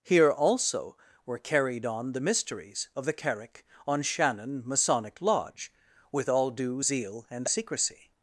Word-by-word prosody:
Here 165 -6 +7
also 255 - +1 0.3
were - - -6
carried 130 -5 0
on 120 +2 -4
the 130 - -4
mysteries 180 - -1
of - - -6
the - - 0
Carrick - - -6 0.2
on 145 0 +1
Shannon 130 -1 0
masonic 120 -5 +2
lodge, - - 0 0.4
with 140 -2 -2
all 130 +1 +3
due 130 +2 -4
zeal 120 -5 -1
and 120 +1 -5
secrecy. 220 0 0
130 Hz, 145 wpm, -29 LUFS, 120-145 Hz, 0.4 s, Here